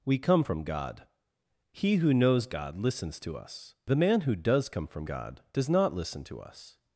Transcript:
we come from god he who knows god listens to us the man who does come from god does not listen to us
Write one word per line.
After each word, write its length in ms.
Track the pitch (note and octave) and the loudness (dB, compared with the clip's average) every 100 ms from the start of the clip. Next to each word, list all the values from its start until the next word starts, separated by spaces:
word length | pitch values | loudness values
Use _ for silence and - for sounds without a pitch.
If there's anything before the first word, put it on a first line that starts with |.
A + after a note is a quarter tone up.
we 140 | - C3+ | 0 0
come 260 | E3+ F3+ | 4 4
from 220 | - D#2 | 4 -2
god 440 | D#2 D2+ C2+ - - _ _ _ _ _ _ | -4 -4 -6 -10 -20 _ _ _ _ _ _
he 240 | - G3 G3+ | -2 2 4
who 160 | D#3+ | 4
knows 340 | B2+ B2+ B2+ A2+ | 6 6 4 0
god 300 | D2+ C#2+ E2 | -8 -8 -2
listens 420 | A#2+ - D#2+ - | -2 -2 -8 -8
to 160 | E2+ | -10
us 400 | C#2 - - - _ | -10 -12 -18 -20 _
the 120 | - C#3 | -2 2
man 240 | F3+ A3+ | 4 2
who 120 | C#3+ | 2
does 360 | F#2+ F#2+ C#3 - | 0 2 2 0
come 180 | F#2 D2+ | -6 -6
from 180 | D#2 | -8
god 380 | D#2 C2 A1 C2 _ | -8 -8 -10 -14 _
does 160 | - C3 | -4 2
not 240 | F3+ G3 | 2 2
listen 280 | F2+ E2 - | -2 -6 -10
to 140 | C2+ B1 | -12 -14
us 380 | G1+ - - _ _ | -14 -20 -20 _ _